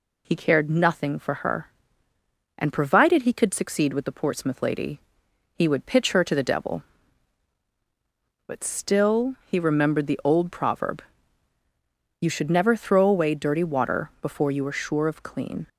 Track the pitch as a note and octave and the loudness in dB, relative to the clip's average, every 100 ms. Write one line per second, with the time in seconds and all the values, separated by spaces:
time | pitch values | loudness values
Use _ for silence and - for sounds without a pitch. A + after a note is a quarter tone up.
0 | _ _ _ E3 - D#3+ D3+ D#3+ E3+ - | _ _ _ -2 2 2 2 2 2 0
1 | C#3+ D3 - C#3 - A#2 - _ _ _ | -6 -4 -6 -4 -2 -4 -8 _ _ _
2 | _ _ _ _ _ - D#3 - C#3+ F#3+ | _ _ _ _ _ -6 -4 -2 4 6
3 | D#4 E4+ B3 - G#3 - - - D3 C3+ | 6 4 2 0 -2 0 -6 -2 -2 -2
4 | C#3 - D3+ - C#3 B2+ B2 - C#3 D3 | -6 -4 -4 -4 -6 -4 -4 -4 -6 -10
5 | _ _ _ _ _ _ E3 C#3 - B3+ | _ _ _ _ _ _ 0 0 2 0
6 | - F#3+ E3+ C#3+ B2+ - - D#3+ - _ | 2 0 2 0 0 -2 -4 -8 -10 _
7 | _ _ _ _ _ _ _ _ _ _ | _ _ _ _ _ _ _ _ _ _
8 | _ _ _ _ - - - - - G3+ | _ _ _ _ -16 -10 -8 -10 -2 2
9 | G#3 A3+ B3+ C4 _ F#3 D#3+ D3 D3 D3+ | 2 2 -2 -6 _ -2 2 2 2 2
10 | D3 C#3+ C#3+ E3 F3 - B2+ - - - | -2 -2 2 2 0 -4 -4 -2 -4 -6
11 | - _ _ _ _ _ _ _ _ _ | -18 _ _ _ _ _ _ _ _ _
12 | _ _ E3 - D3+ F3 G#3+ A3+ - F#3+ | _ _ -4 -2 0 2 2 0 2 4
13 | G3 G3 D3+ D3+ D3+ D3+ F3 C3 A#2+ - | 4 2 0 0 -2 -2 -2 0 0 -2
14 | E3 _ D3 - C#3+ C#3 C#3 - - D3+ | -4 _ -10 -2 -2 -2 -4 -6 -4 -2
15 | D#3 - - - - - E3 | -2 -6 -12 -10 -8 -10 -10